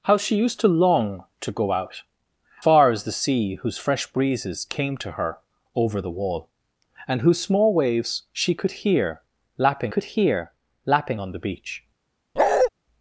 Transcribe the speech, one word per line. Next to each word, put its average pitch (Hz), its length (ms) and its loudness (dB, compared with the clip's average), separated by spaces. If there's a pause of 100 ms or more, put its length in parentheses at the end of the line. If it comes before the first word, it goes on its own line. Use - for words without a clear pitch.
How 202 120 6
she - 180 0
used 226 260 0
to - 60 4
long 160 580 2 (160)
to - 100 -6
go 104 200 -2
out, 92 300 -4 (580)
far 151 320 6
as 107 100 -4
the - 80 -6
sea, 107 460 0
whose - 220 -4
fresh - 280 -2
breezes 127 580 -2
came 139 340 -6
to 95 140 -10
her 82 260 -4 (360)
over 104 260 0
the 90 100 -6
wall, 87 380 -4 (600)
and 127 140 -4
whose 165 200 2
small 202 320 2
waves 120 580 0
she - 220 -2
could - 280 -4
hear 117 400 0 (360)
lapping 131 360 0
could - 260 -6
hear 117 380 0 (340)
lapping 135 340 0
on 95 120 -8
the 87 80 -10
beach. - 460 -8 (1160)